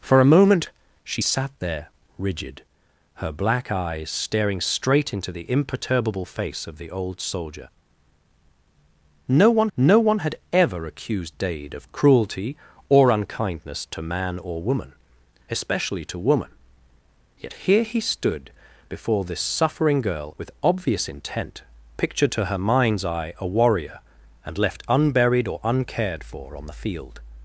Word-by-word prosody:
For 130 - +6
a 130 - +7
moment 180 +4 +7 0.3
she - - -4
sat 135 0 +1
there 85 -4 -6 0.3
rigid, 95 -4 -6 0.5
her 80 - -6
black 115 +10 -1
eyes 85 -5 -4
staring 105 -4 -1
straight 140 +9 +2
into 95 -2 -5
the 85 +5 -11
imperturbable 125 -7 -1
face - - -6
of 80 - -13
the 80 0 -12
old 95 -1 -6
soldier. 85 -5 -6 1.6
No 185 - +7
one 220 -1 +3
no 180 - +7
one 215 -1 +3
had 155 -3 -4 0.2
ever 155 - +3
accused 90 0 -7
Dade 80 -7 -5
of - - -13
cruelty 125 -2 +3 0.3
or 140 -2 +8
unkindness 105 -5 -3
to - - -8
man 90 +2 -4
or 85 -2 -7
woman, 130 - -2 0.6
especially - - -2
to 90 - -8
woman; 130 +2 +1 0.8
yet - - -12
here 205 +5 +3
he 230 +1 -2
stood 220 - -2 0.4
before 105 -4 -2
this 85 -1 -5
suffering 155 -3 +1
girl 75 -9 -5
with - - -10
obvious 180 -5 +1
intent, 70 - -8 0.3
pictured - - +1
to - - -1
her 95 - -2
mind's 110 0 +2
eye 85 -1 -4
a 95 - -4
warrior 105 -3 +1 0.4
and - - -10
left - - -1
unburied 125 -5 +3
or - - -5
uncared 115 -7 -2
for 70 +2 -13
on 75 - -13
the 75 - -14
field. - - -8
105 Hz, 145 wpm, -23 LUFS, 85-135 Hz, 1.6 s, or